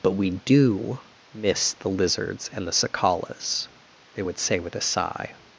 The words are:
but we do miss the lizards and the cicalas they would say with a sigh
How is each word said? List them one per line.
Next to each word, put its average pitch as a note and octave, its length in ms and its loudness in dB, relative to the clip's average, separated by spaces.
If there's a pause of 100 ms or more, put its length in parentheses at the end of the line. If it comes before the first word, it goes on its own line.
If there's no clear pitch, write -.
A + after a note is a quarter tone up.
but F#2+ 100 4
we G2 180 0
do A2+ 680 4 (320)
miss G#2+ 440 0
the - 140 -4
lizards F#2+ 640 -2
and F#2 140 -6
the E2+ 40 -6
cicalas - 960 0 (460)
they G#2 80 -4
would F2+ 180 -4
say F#2 200 0
with F2 160 -8
a - 60 -4
sigh - 540 -4 (220)